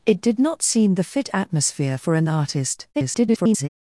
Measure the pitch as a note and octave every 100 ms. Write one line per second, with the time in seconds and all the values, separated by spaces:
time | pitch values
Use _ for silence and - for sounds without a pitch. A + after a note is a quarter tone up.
0 | - A3 A#3 A3+ D4 E4 - A#3 G#3+ F3+
1 | F3+ C#4 - F#3+ G3 D3+ - - C#3 C3
2 | - D#3+ D#3+ D#3+ D3 D3 C3 - - D4
3 | C3 - A#3 A3+ B3 G#3+ C#3+ _